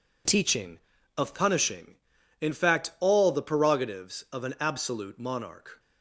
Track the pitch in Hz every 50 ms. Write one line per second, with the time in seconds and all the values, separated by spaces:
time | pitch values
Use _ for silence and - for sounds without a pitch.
0 | _ _ _ _ _ - - 208 185 - - 120 95 87 85 - _ _ _ _
1 | _ _ _ - 139 - - - 180 202 190 151 - - 98 87 - - _ _
2 | _ _ _ _ _ _ _ _ 156 156 147 - 180 175 165 160 - - - _
3 | 180 190 208 208 196 180 143 143 - - 156 147 151 151 151 139 131 113 98 95
4 | 92 92 - - - _ - 131 120 127 135 - 151 156 147 131 - - 123 110
5 | 101 98 - - 117 127 127 123 110 87 82 87 _ - - _ _ _ _ _